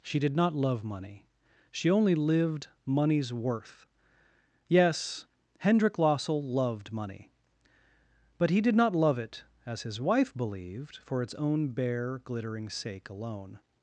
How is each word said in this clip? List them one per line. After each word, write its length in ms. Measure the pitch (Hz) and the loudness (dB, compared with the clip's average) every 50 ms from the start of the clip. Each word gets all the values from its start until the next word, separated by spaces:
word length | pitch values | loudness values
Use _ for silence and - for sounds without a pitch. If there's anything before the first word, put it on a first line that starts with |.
She 180 | _ - - 147 | _ -4 -2 0
did 160 | 139 147 139 | 0 0 2
not 200 | 160 175 175 151 | 2 0 2 2
love 280 | 143 135 135 127 113 104 | 0 0 0 0 -2 -4
money. 420 | 110 104 95 95 98 98 101 _ _ _ _ _ _ _ _ _ _ | -6 -8 -8 -10 -12 -16 -20 _ _ _ _ _ _ _ _ _ _
She 180 | - - - 165 | -10 -2 2 2
only 260 | 190 214 220 196 175 | 4 4 4 4 4
lived 520 | 156 151 151 160 165 165 165 156 147 - - _ _ _ | 2 2 2 2 2 2 0 -2 -6 -10 -14 _ _ _
money's 460 | 131 135 143 147 151 156 147 135 120 | 0 2 2 4 4 2 2 0 -2
worth. 560 | 123 117 113 127 120 110 - - - - _ _ _ _ _ _ _ _ _ _ _ _ _ _ _ _ _ | -6 -4 -2 -2 -2 -4 -6 -14 -20 -20 _ _ _ _ _ _ _ _ _ _ _ _ _ _ _ _ _
Yes, 580 | _ 165 180 175 170 156 - - - - - - _ _ _ _ _ _ _ | _ 4 6 6 4 2 -2 -8 -8 -10 -12 -14 _ _ _ _ _ _ _
Hendrik 380 | - 196 226 220 214 214 - | 2 4 4 4 4 2 2
Lossell 440 | - 160 156 147 135 - - 156 147 | 4 4 4 4 2 0 -2 -2 -2
loved 500 | 143 131 120 131 131 120 113 104 101 101 | -2 -2 0 0 0 0 -2 -6 -8 -8
money. 380 | 107 110 107 98 95 95 - _ _ _ _ _ _ _ _ _ _ _ _ _ _ _ _ _ _ _ _ _ _ _ | -6 -6 -6 -6 -10 -14 -18 _ _ _ _ _ _ _ _ _ _ _ _ _ _ _ _ _ _ _ _ _ _ _
But 120 | 175 165 | 2 4
he 100 | 170 220 | 4 4
did 140 | 208 240 214 | 4 4 4
not 200 | 226 233 226 185 | 4 4 4 4
love 240 | 160 160 156 135 120 | 4 4 4 2 2
it, 240 | 113 110 - - - _ _ _ _ | -4 -8 -12 -18 -20 _ _ _ _
as 160 | 123 117 - | -10 -10 -8
his 180 | - 117 104 110 | -8 -8 -8 -4
wife 320 | 127 165 220 262 269 - - | 0 2 2 2 2 0 0
believed, 640 | - 123 107 101 95 90 90 92 117 147 - - - _ | -4 -4 -4 -4 -8 -10 -10 -10 -10 -12 -12 -16 -20 _
for 160 | - 131 127 | -4 -4 -4
its 140 | 123 - - | -4 -4 -6
own 340 | - 151 147 151 156 151 139 | -4 -2 0 0 0 0 -2
bare, 520 | 117 120 127 123 120 120 120 127 131 127 _ | -2 -2 -2 -2 -2 -2 -4 -6 -6 -10 _
glittering 440 | - 123 117 110 113 110 110 110 104 | -6 -6 -6 -4 -6 -6 -6 -8 -8
sake 400 | - - - 117 98 95 _ - | -10 -8 -8 -8 -10 -10 _ -14
alone. 500 | 98 98 110 117 110 101 98 95 104 101 _ _ _ _ | -12 -10 -8 -8 -8 -10 -12 -14 -18 -20 _ _ _ _